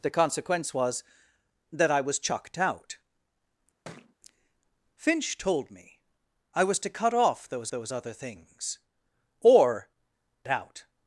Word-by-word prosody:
The -, -, -1 dB
consequence 165 Hz, 0 st, 0 dB
was 125 Hz, -2 st, -1 dB, 0.7 s
that 160 Hz, -1 st, +3 dB
I 140 Hz, -1 st, +3 dB
was 140 Hz, +1 st, -1 dB
chucked -, -, -4 dB
out. 450 Hz, -1 st, -2 dB, 2.0 s
Finch 315 Hz, -2 st, 0 dB
told 185 Hz, -, -2 dB
me 90 Hz, -3 st, -24 dB, 0.5 s
I 185 Hz, -, +4 dB
was 195 Hz, 0 st, +1 dB
to 200 Hz, -, -5 dB
cut 230 Hz, +2 st, 0 dB
off 240 Hz, 0 st, +2 dB
those 115 Hz, -2 st, -7 dB
those 115 Hz, +1 st, -7 dB
other 120 Hz, -2 st, -8 dB
things, 115 Hz, -, -9 dB, 0.6 s
or -, -, +7 dB, 0.6 s
out. -, -, -4 dB
155 Hz, 120 wpm, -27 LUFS, -, 2.0 s, or